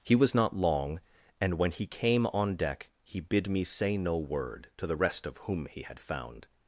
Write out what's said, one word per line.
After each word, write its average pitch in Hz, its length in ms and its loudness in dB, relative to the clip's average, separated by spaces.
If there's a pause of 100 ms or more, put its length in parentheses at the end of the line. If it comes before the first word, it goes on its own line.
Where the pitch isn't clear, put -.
He 120 120 6
was 127 200 4
not 113 200 2
long, 80 440 0 (400)
and 92 160 2
when 85 160 2
he 101 160 -6
came 117 400 2
on 101 280 0
deck 76 340 -4 (140)
he - 180 -6
bid 98 280 0
me 95 140 0
say 101 340 0
no 87 200 0
word 67 500 -4 (100)
to - 80 -6
the 80 120 -2
rest 90 280 0
of - 140 -8
whom 82 320 -4
he - 120 -12
had - 160 -14
found. 60 500 -8 (180)